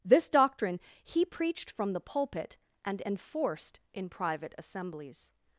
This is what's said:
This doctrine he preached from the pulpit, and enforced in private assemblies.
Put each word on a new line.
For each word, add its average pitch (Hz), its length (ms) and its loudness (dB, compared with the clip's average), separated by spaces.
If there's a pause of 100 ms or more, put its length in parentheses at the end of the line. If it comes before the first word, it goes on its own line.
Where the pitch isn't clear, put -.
This 254 260 8
doctrine 262 500 4 (240)
he 339 220 2
preached - 460 -4
from 202 220 -2
the 180 60 0
pulpit, - 580 -4 (260)
and 196 200 -4
enforced 202 760 -4 (140)
in 190 160 -6
private 160 480 -4
assemblies. 160 760 -10 (240)